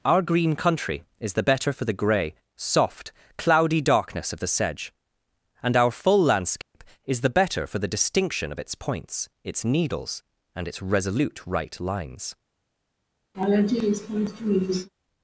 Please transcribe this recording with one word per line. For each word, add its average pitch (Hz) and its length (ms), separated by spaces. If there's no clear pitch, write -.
Our 170 200
green 165 320
country 156 480
is 107 140
the 113 100
better 135 280
for - 140
the 113 80
grey, 98 400
soft, - 560
cloudy 160 440
darkness 117 520
of 80 60
the 92 80
sedge, - 440
and 123 160
our 120 140
full 196 300
landscape 104 640
is 123 160
the 131 80
better 170 380
for - 100
the 95 160
distinction 127 580
of 73 60
its - 160
points, - 560
its - 200
needles, 120 600
and 87 120
its - 140
resolute 98 640
right 85 340
lines. 90 560